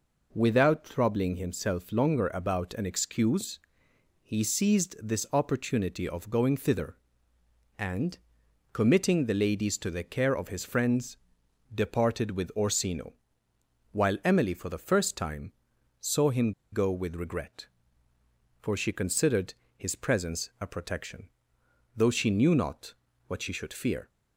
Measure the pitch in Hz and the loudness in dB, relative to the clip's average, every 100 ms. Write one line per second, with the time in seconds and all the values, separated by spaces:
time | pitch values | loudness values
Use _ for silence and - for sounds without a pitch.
0 | _ _ _ - 113 117 147 156 - - | _ _ _ 2 4 6 6 4 -2 0
1 | 117 104 92 90 87 - 107 90 - 107 | 2 2 -2 -2 -6 -4 -2 -2 -2 0
2 | 143 147 92 92 95 92 90 - 95 - | 2 2 0 -2 -2 -2 -4 -6 -4 -4
3 | - - 110 180 - - _ _ _ _ | -4 2 2 2 -4 -12 _ _ _ _
4 | _ _ _ 107 110 - 202 208 175 - | _ _ _ -2 -2 2 4 4 0 -8
5 | 107 110 - 143 143 131 - 123 92 - | -4 -4 0 0 0 -4 0 0 0 -2
6 | 90 87 107 117 127 139 - 92 73 - | -6 -6 -2 0 2 2 0 0 -4 -12
7 | _ _ _ _ _ _ _ - 98 92 | _ _ _ _ _ _ _ -6 -4 -2
8 | 170 - _ _ _ _ _ - 113 185 | -4 -6 _ _ _ _ _ 2 6 6
9 | 190 175 120 101 104 104 104 - 98 85 | 4 2 2 2 2 2 0 -2 -4 -6
10 | 85 - 135 131 92 92 - 123 120 123 | -6 -2 0 0 -4 -8 -4 0 2 0
11 | - - _ _ _ _ _ 107 104 120 | -2 -16 _ _ _ _ _ -4 -2 2
12 | 117 - 107 92 90 107 104 - 98 82 | 0 0 -4 -2 -4 -2 0 0 -2 -4
13 | - _ _ _ _ _ _ _ _ 101 | -8 _ _ _ _ _ _ _ _ 0
14 | 98 101 - 190 104 87 90 85 - 190 | 2 2 2 4 2 -4 -8 -10 0 0
15 | 190 - 82 73 82 _ _ _ _ _ | 0 -4 -6 -6 -12 _ _ _ _ _
16 | - - 147 123 117 101 _ 107 98 92 | -4 2 2 4 0 0 _ 0 0 0
17 | 90 85 87 87 76 - - _ _ _ | -4 -6 -6 -6 -8 -18 -20 _ _ _
18 | _ _ _ _ _ _ - 101 - - | _ _ _ _ _ _ -4 -2 -2 -2
19 | 92 - 160 110 92 - _ _ 95 - | -2 2 2 2 -2 -12 _ _ -8 -6
20 | - 113 87 82 - _ 101 90 - - | -2 0 -2 -6 -10 _ -10 -10 -6 -8
21 | - - 101 _ _ _ _ _ _ 107 | -8 -16 -20 _ _ _ _ _ _ 2
22 | 117 117 113 101 147 156 76 - - _ | 2 4 2 4 4 4 2 -6 -18 _
23 | _ _ _ 90 - 95 - - 123 73 | _ _ _ -8 -6 -8 -10 -4 -4 -4
24 | - _ _ | -8 _ _